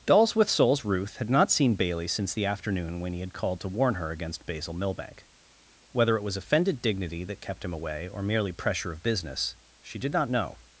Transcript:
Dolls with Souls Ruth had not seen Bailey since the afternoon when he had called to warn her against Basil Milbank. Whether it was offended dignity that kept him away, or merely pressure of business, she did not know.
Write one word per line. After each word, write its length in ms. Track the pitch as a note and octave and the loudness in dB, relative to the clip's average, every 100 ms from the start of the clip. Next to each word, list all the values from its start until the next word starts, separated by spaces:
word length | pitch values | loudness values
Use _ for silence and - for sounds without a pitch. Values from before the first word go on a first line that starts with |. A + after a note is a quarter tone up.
| - | 6
Dolls 280 | G3 A3+ | 6 6
with 140 | A3 G#3 | 4 2
Souls 340 | - A#2+ C#3+ | 4 4 4
Ruth 340 | G#2+ F#2+ G2+ - | 2 0 0 -6
had 120 | A2 | 2
not 220 | C3+ G3 | 4 4
seen 240 | - C3+ | 4 4
Bailey 320 | G2+ F2+ E2+ E2+ | 4 2 0 -2
since 260 | - G2 | -2 -2
the 120 | - | 0
afternoon 540 | G2 G2+ A2 F#2 E2 E2+ | -2 -2 -2 -2 -2 -4
when 140 | F2+ | -4
he 60 | F2 | -4
had 140 | F#2 | -6
called 260 | - F#2+ F2+ | -2 -2 -2
to 60 | F#2+ | -4
warn 280 | G2 C3 | 0 0
her 140 | F#2+ D#2+ | 0 -4
against 380 | D#2+ E2 E2 - | -4 -6 -8 -8
Basil 260 | D#2+ D#2+ | -8 -6
Milbank. 540 | E2+ G2 F#2 C#2+ - - _ _ _ _ _ _ | -4 -4 -4 -10 -16 -20 _ _ _ _ _ _
Whether 260 | B2 A2+ A2 | 2 2 2
it 60 | |
was 120 | G#2 | 0
offended 460 | F#2+ - D#3 F3+ C#3 | -6 0 2 2 0
dignity 420 | A#2 G2 F2 E2 | -2 0 -2 -4
that 160 | F#2 G2+ | -6 -8
kept 240 | - F#2+ | -8 -6
him 80 | F#2 | -6
away, 360 | E2 D#2+ D2+ F2+ | -4 -6 -6 -6
or 160 | G2+ | -4
merely 280 | G2 A2 G2+ | 0 0 0
pressure 400 | - A2+ F#2 F#2 | -2 -2 -2 -6
of 120 | D#2+ | -4
business, 540 | A#2 A2 D#2 C2 - - _ _ | -2 -2 -4 -6 -8 -8 _ _
she 200 | - G2+ | -14 -6
did 120 | C#3 | -2
not 180 | E3 C3 | 0 2
know. 280 | B2 D#2+ - - _ | 0 0 -6 -20 _